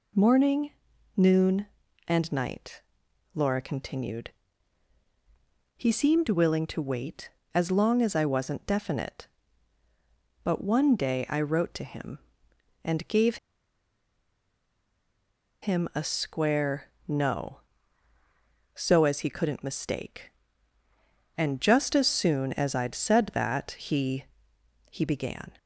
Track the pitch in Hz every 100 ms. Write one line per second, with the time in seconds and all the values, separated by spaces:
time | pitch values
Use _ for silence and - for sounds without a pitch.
0 | _ 202 214 262 277 277 294 _ _ _
1 | _ - 185 185 185 190 208 _ _ _
2 | - 170 160 139 123 50 - - _ _
3 | _ _ _ 156 143 131 - 139 - 131
4 | 120 113 - _ _ _ _ _ _ _
5 | _ _ _ _ _ _ _ _ 233 220
6 | 285 320 320 170 165 156 160 - 135 123
7 | 139 - - _ _ 175 175 190 214 240
8 | 226 160 156 131 135 143 - 202 - 135
9 | - - - _ _ _ _ _ _ _
10 | _ _ _ _ - 170 190 233 294 240
11 | 131 131 - 147 147 160 175 - 139 -
12 | - 139 _ _ _ _ _ _ 160 160
13 | - 214 226 226 _ _ _ _ _ _
14 | _ _ _ _ _ _ _ _ _ _
15 | _ _ _ _ _ _ - 180 170 -
16 | 156 - - - 156 147 143 143 - _
17 | - 147 143 92 - - _ _ _ _
18 | _ _ _ _ _ _ _ - - 170
19 | 151 143 120 - 151 139 139 - - -
20 | - - - _ _ _ _ _ _ _
21 | _ _ _ - 151 135 - 254 - 285
22 | 262 - 180 139 135 - 143 127 123 -
23 | - 220 208 117 113 127 - - - 147
24 | 131 131 - _ _ _ _ _ _ -
25 | 151 143 127 50 - -